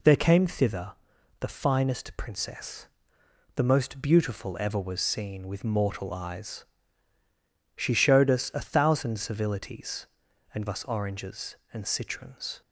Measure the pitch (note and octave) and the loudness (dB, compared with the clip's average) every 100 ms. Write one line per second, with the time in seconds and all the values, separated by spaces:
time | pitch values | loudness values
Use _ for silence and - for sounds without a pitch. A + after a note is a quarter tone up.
0 | - C#3+ - F3 F3+ - A#2+ F#2+ F#2 - | 8 6 6 6 4 2 0 0 -10 -14
1 | _ _ _ _ - - C#3+ C3 C3+ B2+ | _ _ _ _ -8 -2 0 2 0 -2
2 | - - - G2+ - - - - - _ | -8 -8 -8 -6 -8 -10 -14 -16 -20 _
3 | _ _ _ _ _ - B2+ C3+ B2+ C#3 | _ _ _ _ _ -2 4 4 4 -4
4 | C#3 E3+ D#3+ A2 G2+ - G#2 G#2 F#2 F2+ | 6 6 6 -6 -8 -4 -2 -2 -4 -4
5 | - - G2+ G2 F#2 G2 A2+ G#2+ G#2 - | -4 -4 -6 -8 -8 -6 0 2 2 0
6 | F#2+ F2+ F2 F2+ G2+ - - _ _ _ | -6 -6 -6 -8 -10 -14 -16 _ _ _
7 | _ _ _ _ _ _ _ - - A#2+ | _ _ _ _ _ _ _ -6 -2 2
8 | - C3+ C3+ B2+ - - - D3 D3+ D3+ | 6 6 6 2 0 -8 -2 2 2 2
9 | A#2+ G#2+ - G#2+ G#2+ G2+ - - - - | -2 -6 -6 -2 -2 -2 -8 -12 -12 -12
10 | - _ _ _ _ A2 G#2+ F#2+ - A2 | -14 _ _ _ _ -6 -6 -6 -6 -4
11 | G2+ G2 G2 - - - _ A2+ G#2+ - | -4 -6 -10 -12 -14 -16 _ -10 -6 -6
12 | A#2 - - C3 - - _ | -6 -10 -12 -12 -12 -12 _